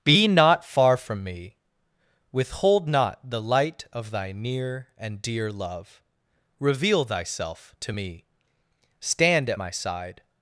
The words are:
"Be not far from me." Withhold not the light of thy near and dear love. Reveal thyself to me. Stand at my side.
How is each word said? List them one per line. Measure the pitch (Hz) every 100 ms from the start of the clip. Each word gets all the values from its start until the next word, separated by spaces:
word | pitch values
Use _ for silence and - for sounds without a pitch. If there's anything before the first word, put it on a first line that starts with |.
"Be | - 151 214
not | 180 156 170
far | - - 131 127
from | - 104
me." | 95 87 85 _ _ _ _ _ _ _ _
Withhold | 127 131 - 196 202 156
not | 143 113 - 127
the | 117
light | 110 131 156 165 -
of | 120 107
thy | 107 95
near | 98 117 127 127 127 123 _
and | 110 101
dear | 117 113 107
love. | 101 90 90 101 _ _ _ _ _ _ _
Reveal | 143 135 196 196
thyself | 120 95 85 - 82 82 - _
to | -
me. | 104 95 85 _ _ _ _ _ _ _ _
Stand | - - 170 170 123
at |
my | 98 90
side. | - - 87 90 - _ _